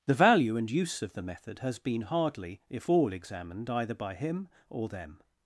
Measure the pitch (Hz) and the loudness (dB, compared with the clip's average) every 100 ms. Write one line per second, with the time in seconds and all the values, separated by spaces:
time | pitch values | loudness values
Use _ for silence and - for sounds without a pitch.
0 | - 131 202 226 113 113 113 139 175 - | 2 6 8 8 4 0 0 0 -2 -4
1 | 101 - 90 87 - 101 131 117 127 117 | -8 -6 -8 -10 -12 -8 -6 -4 -4 -4
2 | 104 165 156 143 90 98 _ 120 - 170 | -2 0 0 -2 -12 -12 _ -8 2 4
3 | 131 92 - 92 87 90 117 120 113 113 | 4 -2 -10 -10 -8 -8 -4 -4 -4 -4
4 | 101 92 156 180 185 _ _ - 110 98 | -6 -4 -4 -4 -8 _ _ -6 -6 -8
5 | 78 76 _ _ | -12 -16 _ _